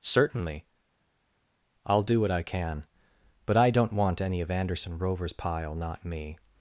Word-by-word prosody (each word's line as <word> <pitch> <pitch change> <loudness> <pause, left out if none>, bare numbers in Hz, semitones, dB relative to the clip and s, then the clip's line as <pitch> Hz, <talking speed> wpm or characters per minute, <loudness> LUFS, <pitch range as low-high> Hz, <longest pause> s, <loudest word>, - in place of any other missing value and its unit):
"Certainly, 80 -1 +2 1.2
I'll 100 +1 +4
do 115 +2 +3
what 105 -3 +2
I 85 -2 0
can. 80 -4 -5 0.6
But 105 - +1
I 120 +1 +8
don't 120 -2 +3
want 100 -4 +1
any 95 -2 -1
of 85 - -5
Anderson 90 -2 -2
Rover's 90 -1 -2
pile 80 -3 -5
not 80 0 -7
me. 80 -2 -8
90 Hz, 155 wpm, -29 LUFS, 80-100 Hz, 1.2 s, I